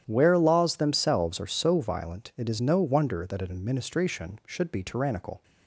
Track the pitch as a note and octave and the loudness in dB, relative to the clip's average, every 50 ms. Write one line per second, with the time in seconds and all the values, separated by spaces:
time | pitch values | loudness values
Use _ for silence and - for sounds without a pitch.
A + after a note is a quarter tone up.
0 | _ - G#2+ A#2+ D3 F3 F3+ F3 E3 D#3 E3 E3+ E3+ D#3+ - - D#3 D3 C#3 - | _ 0 2 4 6 6 6 6 6 6 6 4 4 2 0 0 0 0 0 0
1 | - D#3+ C#3 G2 E2+ E2+ E2+ - G2+ G2 - - - D#3+ F3+ E3+ A#2+ F#2+ F2 E2+ | 0 2 2 2 0 0 -2 -6 -8 -6 -6 0 0 2 2 2 0 -2 -4 -4
2 | E2 E2 F2 G2+ - - _ - A#2+ A2+ A2+ G#2+ A#2+ C3+ E3 F#3+ F#3 B2+ B2+ D3+ | -6 -8 -10 -12 -12 -16 _ -6 -4 -2 -2 0 2 2 2 2 2 2 2 2
3 | D3+ B2 F#2 E2+ E2+ F#2 G2+ F#2+ F#2+ F2 F#2 F#2 F2+ A2+ C3 C3 - - - E3 | 2 2 -2 -4 -4 -4 -4 -4 -4 -6 -6 -6 -4 -2 -2 -2 -4 -4 -2 -2
4 | F#3 E3+ - - F2 F2 G2 - _ - - - F3 E3 - G2 F2+ - - A#2 | -2 -2 -4 -6 -10 -10 -12 -14 _ -14 -4 -4 -4 -2 -4 -6 -6 -4 -4 -2
5 | C#3 C#3+ A2+ F#2 - - - - _ _ _ _ _ | -2 -2 -2 -4 -6 -10 -12 -12 _ _ _ _ _